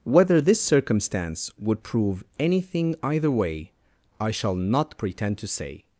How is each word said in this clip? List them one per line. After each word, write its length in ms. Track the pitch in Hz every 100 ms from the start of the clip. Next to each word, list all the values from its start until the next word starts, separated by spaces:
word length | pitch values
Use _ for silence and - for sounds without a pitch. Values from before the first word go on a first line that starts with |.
Whether 380 | - 151 185 165
this 180 | 147 220
circumstance 920 | - 143 - 107 - 98 85 80 - -
would 240 | 104 107
prove 400 | - 120 101 95 - -
anything 560 | 160 185 185 170 165 160
either 280 | 135 151 151
way 420 | 123 87 78 87 _ _ _ _ _
I 100 | 110
shall 240 | 107 107
not 440 | 92 92 131 151 -
pretend 400 | 101 - 104 101
to 80 | 104
say. 400 | - 71 - _